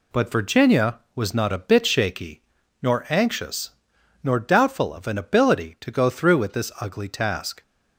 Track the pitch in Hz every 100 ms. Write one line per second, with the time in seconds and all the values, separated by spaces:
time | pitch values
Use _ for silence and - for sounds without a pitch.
0 | _ 123 113 117 101 254 269 165 110 -
1 | _ - 101 117 107 95 - 233 226 -
2 | 95 - 82 73 _ _ _ _ 131 120
3 | - 160 233 - 76 - - _ _ _
4 | _ _ 139 123 113 190 262 - 92 78
5 | 117 101 92 220 269 165 82 - - 117
6 | 127 - 165 165 101 120 - - 107 101
7 | 101 - 113 90 - - _ _ _